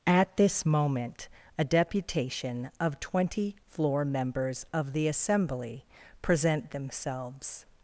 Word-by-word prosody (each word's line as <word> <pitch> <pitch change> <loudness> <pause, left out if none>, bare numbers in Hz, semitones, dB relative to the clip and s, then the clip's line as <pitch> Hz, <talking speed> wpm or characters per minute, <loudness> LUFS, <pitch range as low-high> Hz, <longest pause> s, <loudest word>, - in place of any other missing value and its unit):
At 185 +1 +6
this 200 -3 +5
moment, 145 -6 +1 0.3
a 155 - +3
deputation 130 -7 0
of 165 -4 0
twenty 200 +3 -1
floor 145 -3 +1
members 130 -1 -2
of 155 -4 -2
the 155 0 +2
Assembly 135 - 0 0.4
present 165 -3 +2
themselves. 135 -1 -7
145 Hz, 105 wpm, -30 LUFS, 130-170 Hz, 0.4 s, At